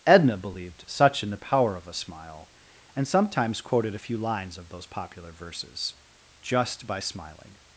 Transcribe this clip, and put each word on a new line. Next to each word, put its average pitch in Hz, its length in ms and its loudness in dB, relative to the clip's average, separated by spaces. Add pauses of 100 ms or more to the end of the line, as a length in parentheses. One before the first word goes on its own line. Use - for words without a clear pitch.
Edna 156 320 8
believed 90 500 -10
such - 360 4
in 104 60 -4
the 101 80 -6
power 117 380 2
of 87 120 -12
a 87 60 -14
smile, 80 560 -12 (460)
and 135 120 0
sometimes 139 540 2
quoted 110 340 0
a 104 40 -10
few 113 200 -6
lines 98 400 -4
of 85 120 -18
those 87 160 -12
popular 85 460 -12
verses," - 640 -10 (480)
Just 123 460 0
by 98 140 -6
smiling." 87 580 -12 (200)